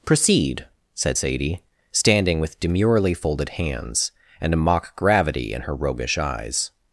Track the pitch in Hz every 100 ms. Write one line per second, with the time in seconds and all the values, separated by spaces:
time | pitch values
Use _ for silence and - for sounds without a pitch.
0 | - 156 - 185 69 62 - _ _ -
1 | - 65 69 65 69 95 _ _ _ -
2 | - 104 90 80 78 - 85 90 110 113
3 | 95 85 80 73 73 - 82 64 - -
4 | - _ _ _ 80 82 80 85 - -
5 | 95 104 78 73 57 57 - 69 71 60
6 | 60 - 73 58 57 - - _ _